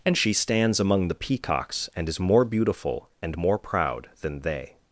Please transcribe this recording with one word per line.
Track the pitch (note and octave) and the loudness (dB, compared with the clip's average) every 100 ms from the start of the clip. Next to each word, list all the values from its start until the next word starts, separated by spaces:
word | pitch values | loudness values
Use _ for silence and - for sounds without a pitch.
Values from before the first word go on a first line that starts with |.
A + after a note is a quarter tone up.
And | - F3 | 0 2
she | A2 | 2
stands | G2+ - A2+ A2+ G#2 | 0 2 2 2 2
among | G2 G2 F2 | 2 4 2
the | |
peacocks | - - C3+ - C#2 - - - | -2 -4 -4 0 -2 -2 -10 -8
and | - D#2+ | -6 -4
is | E2 | -2
more | F#2 A2 | 4 4
beautiful | B2 A2 A2 - D2 A#1 - _ | 4 2 0 0 -4 -6 -10 _
and | E2 E2 | -8 -2
more | E2+ G#2 | 0 0
proud | - F#2+ D2 A#1+ - - | -2 0 0 -4 -14 -8
than | D#2 C#2+ | -8 -4
they." | D#2+ C#2+ B1+ _ _ | -4 -6 -10 _ _